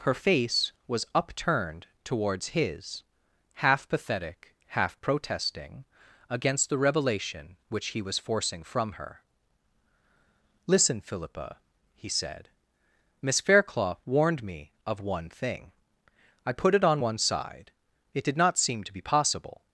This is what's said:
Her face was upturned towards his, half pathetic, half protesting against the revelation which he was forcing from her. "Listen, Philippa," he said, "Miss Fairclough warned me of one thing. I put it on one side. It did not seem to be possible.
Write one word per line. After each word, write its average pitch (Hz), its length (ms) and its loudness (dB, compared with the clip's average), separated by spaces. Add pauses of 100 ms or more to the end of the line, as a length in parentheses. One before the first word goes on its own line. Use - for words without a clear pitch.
Her 131 140 0
face - 560 2 (160)
was 120 260 -2
upturned 101 720 -2 (200)
towards 104 420 -2
his, 107 540 -4 (540)
half 135 300 4
pathetic, - 680 -4 (140)
half 98 340 0
protesting - 840 -4 (460)
against 135 400 0
the 143 80 2
revelation 131 800 0 (100)
which 107 200 -4
he 117 120 -4
was 95 180 -4
forcing 95 460 -4
from 110 300 -4
her. - 300 -14 (1500)
"Listen, 170 340 4
Philippa," - 560 -10 (380)
he - 120 -14
said, - 420 -6 (760)
"Miss 131 160 0
Fairclough 127 680 4
warned 147 380 2
me 90 260 -10 (160)
of 107 140 -4
one 92 300 -4
thing. 104 420 -8 (760)
I 127 60 -2
put 185 240 4
it 196 80 4
on 156 180 4
one 113 200 0
side. - 520 -4 (420)
It 139 120 -2
did 143 100 0
not 175 240 4
seem 113 240 -2
to - 100 -12
be 98 80 -10
possible. - 600 0 (120)